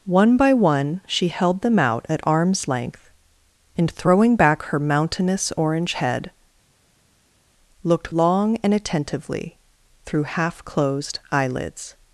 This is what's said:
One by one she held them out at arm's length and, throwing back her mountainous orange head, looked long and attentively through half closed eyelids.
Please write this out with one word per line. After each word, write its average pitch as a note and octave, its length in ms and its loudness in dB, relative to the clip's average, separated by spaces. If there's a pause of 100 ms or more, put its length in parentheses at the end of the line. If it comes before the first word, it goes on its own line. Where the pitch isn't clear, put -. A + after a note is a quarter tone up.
One G3 300 4
by C4+ 180 4
one D#3 520 2
she - 220 -2
held F3+ 340 0
them A#3+ 160 2
out B2 320 0
at D#3+ 160 -4
arm's E3+ 420 0
length B2 440 -6 (680)
and, E3 120 0
throwing G#3+ 460 2
back D3+ 280 2
her - 160 -4
mountainous D#3+ 760 -2
orange E3 400 -2
head, B2 380 -4 (1500)
looked E3+ 320 0
long F#3 500 2
and G3+ 100 2
attentively F3+ 840 -4 (500)
through D3+ 160 -2
half E3+ 420 -6
closed C#3+ 540 -4 (140)
eyelids. C3 640 -6 (180)